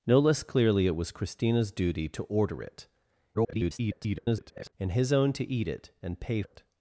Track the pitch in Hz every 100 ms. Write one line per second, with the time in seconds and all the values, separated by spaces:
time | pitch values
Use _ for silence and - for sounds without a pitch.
0 | - 127 147 151 - 135 113 101 92 80
1 | 85 - 101 - 117 117 107 - 90 80
2 | 78 - - 104 101 69 - - - _
3 | _ _ _ - 113 113 87 - 110 -
4 | 107 101 - 113 - - - _ 95 110
5 | 127 139 139 139 - 127 85 69 - _
6 | 90 90 - 110 95 - _ _